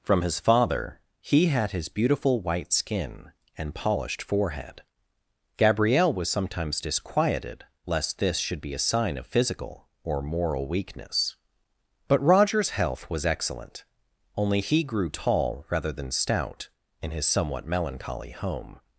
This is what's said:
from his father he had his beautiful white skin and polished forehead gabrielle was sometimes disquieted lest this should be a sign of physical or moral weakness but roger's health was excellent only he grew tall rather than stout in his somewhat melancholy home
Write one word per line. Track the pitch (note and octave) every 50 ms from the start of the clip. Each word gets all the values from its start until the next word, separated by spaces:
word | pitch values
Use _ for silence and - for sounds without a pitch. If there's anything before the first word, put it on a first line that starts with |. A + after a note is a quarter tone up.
| _
from | - G2+ F2+ E2+
his | F2 D#2+ -
father | - - A2+ A#2+ A#2+ F2 D2 A#1+ A1 - - _ _ _ _ _
he | _ - C#3+ D3+ F3+
had | E3+ C#3 B2+ A2 -
his | - F2+ E2
beautiful | - _ G#2 A2+ B2 C#3+ - - C#3 B2+ A2+
white | F2+ F2 E2+ F2+ E2+ _ -
skin | - - - G#2+ F#2+ D#2 B1 G#1+ G1+ - - _ _ _ _ _
and | - D#2 D2 D2
polished | - - G#2+ G#2+ D#2 B1+ - - - -
forehead | - G2+ G2+ G#2 E2+ D2 C#2 B1+ - - - - _ _ _ _ _ _ _ _ _ _ _ _ _ _
gabrielle | - A2 G#2+ G#2+ G#2+ G#2+ G#2+ B2 D#3 F#3 E3+
was | A2+ F#2 E2+ -
sometimes | - G#2 F#2+ - - F2+ E2 D2+ C#2+ -
disquieted | - D#2 - - - - - D3+ D#3+ D3+ F2+ C2+ - A#1+ A#1 - - _ _ _ _
lest | F2+ E2+ D#2 - - - -
this | G#2 F#2 E2+
should | - - - F2 D2
be | - C#2+ C#2
a | C2
sign | - - - A#2 A2+ F#2+ D2
of | C2 -
physical | - - A#2+ B2+ - A#2+ - - G#1+ - - _ _ _ _ _
or | E2+ D2+ C#2+
moral | C#2 D2 D#2+ E2+ F2 E2 D2 C2+ C#2
weakness | C2+ E2 G2 G2+ - - B1 G#1 - - - - - - _ _ _ _ _ _ _ _ _ _ _ _ _ _
but | _ C#3 - C3+
roger's | D3+ F#3 G3 G#3 G3 - G#3+ G3+ -
health | - - F2+ D2 A#1+ - - -
was | E2+ D#2 D#2
excellent | E2+ D#2 - - - C2+ A#1 A1 G1+ _ - _ _ _ _ _ _ _ _ _ _ _
only | - G#2 G2+ G2+ G2+
he | F#2+ - D3+ D#3+ D#3+
grew | C3 A2+ G#2+ F#2 D#2
tall | - - - B2 A2 E2+ C#2 A#1+ A1+ C#2 - _
rather | F2 D#2+ C#2+ D#2
than | D2 D#2 C#2 C2
stout | - - - - A2+ F2+ C2+ G1+ - _ - - _ _ _ _ _ _
in | - D#2+
his | D#2 D#2 D2+
somewhat | - - G2+ E2+ D2+ C2+ A#1+ G#1
melancholy | D2+ F2 F2+ E2+ C#2+ C2 B1+ - - B1 A1 A1+ A#1
home | - - - F#2+ D#2+ B1+ G#1 G#1 G1+ G1+ _ _ _